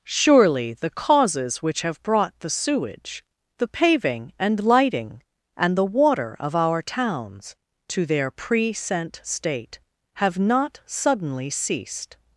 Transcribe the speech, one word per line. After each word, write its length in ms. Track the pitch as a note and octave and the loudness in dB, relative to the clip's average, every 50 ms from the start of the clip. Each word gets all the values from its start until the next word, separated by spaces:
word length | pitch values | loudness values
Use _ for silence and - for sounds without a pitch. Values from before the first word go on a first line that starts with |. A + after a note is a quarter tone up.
| _ | _
Surely 680 | - - - - D4+ D4 C4 G#3+ E3+ C#3+ B2+ A#2 A#2 A#2 | -6 -4 0 4 8 8 8 8 6 4 0 -4 -6 -8
the 160 | _ - E3 | _ -6 -6
causes 720 | _ - - - D4+ C#4+ C4 F#3+ D3+ C#3 B2+ B2 - - | _ -6 2 4 4 4 4 2 0 -4 -4 -4 -6 -4
which 220 | - D#3+ D#3 - - | -4 -4 -4 -2 -4
have 200 | - D3+ _ _ | -6 -6 _ _
brought 300 | G#3+ A3 G#3+ G3 - _ _ | 0 2 2 2 0 _ _
the 100 | - D#3+ | -8 -8
sewage, 720 | - - - D4 D4 B3 C#3+ G#2+ - - _ - - - _ _ _ _ _ _ _ | -6 -4 -2 -2 0 -2 -2 -6 -10 -14 _ -16 -16 -16 _ _ _ _ _ _ _
the 100 | _ B3 | _ -6
paving 640 | A3+ - - E4+ E4+ E4 C4+ - C#3 A#2+ A2+ A2+ - _ _ | -6 0 2 4 4 4 4 2 -2 -2 -2 -10 -14 _ _
and 240 | F#3 G#3 A3 G3+ G3+ | 0 0 0 2 4
lighting, 580 | A3+ A#3+ C4 C#4 C4 F#3 B2 A2+ G#2+ - A#2 _ _ _ _ _ _ _ | 4 4 4 4 2 0 -4 -6 -8 -14 -18 _ _ _ _ _ _ _
and 180 | - F3 F3 F#3 | 0 0 2 2
the 100 | F#3 G3 | 2 0
water 520 | G3 G3+ B3+ D4 D4+ C4+ D#3 A#2+ A2+ G#2+ _ | 2 4 4 4 4 4 2 -2 -6 -6 _
of 160 | - D3 D3+ | -6 -2 0
our 260 | E3+ E3 E3 E3 E3 | 2 2 2 0 -2
towns, 760 | - - - B3 B3+ A3+ F3 C3 A2+ G2+ G2 G2 - - - _ _ _ _ _ _ - | -4 -6 -4 -4 -2 -2 -2 -4 -6 -10 -14 -16 -18 -18 -20 _ _ _ _ _ _ -6
to 160 | - F#3+ F3 | -4 -4 0
their 260 | C#3+ D#3 D3 C#3 C3 | 0 0 0 0 -4
pre 400 | _ - - - A#3 A3+ A3+ A3+ | _ -10 -4 -2 0 0 0 -2
sent 500 | G#3 - - - F#3+ E3+ E3 E3 - - _ | -4 -6 -6 -4 -4 -4 -4 -6 -12 -14 _
state, 560 | - - - - E3+ C#3+ A#2+ A2 _ - - _ _ _ _ _ _ _ | -10 -10 -4 -4 -4 -4 -4 -8 _ -20 -20 _ _ _ _ _ _ _
have 220 | - G3+ F#3+ E3+ F#3 | 0 0 0 2 2
not 420 | G3 G#3 A#3+ C4 C#4 D4+ - - _ | 2 2 4 2 0 -2 -6 -16 _
suddenly 640 | - - - - D4 C4+ G#3 F3 D3 C3+ C3 C3 C#3 | -12 -10 -2 0 0 0 0 -2 -4 -4 -4 -6 -6
ceased. 680 | - - - - F#3 B2 F#2 - - - - _ - _ _ _ _ | -6 -6 -4 -4 -4 -4 -6 -10 -12 -14 -14 _ -20 _ _ _ _